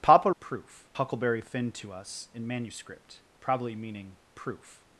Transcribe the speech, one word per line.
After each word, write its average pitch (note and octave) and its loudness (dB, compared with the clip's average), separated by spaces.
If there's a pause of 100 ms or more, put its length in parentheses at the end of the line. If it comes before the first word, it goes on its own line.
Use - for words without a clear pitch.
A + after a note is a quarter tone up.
Papa E3+ 8
proof - -12
Huckleberry A#2+ 0
Finn A#2+ -4
to G2+ -12
us - -14
in A#2 -10
manuscript, - -10 (200)
Probably A#2+ -2
meaning G#2 -12 (160)
proof. - -12 (160)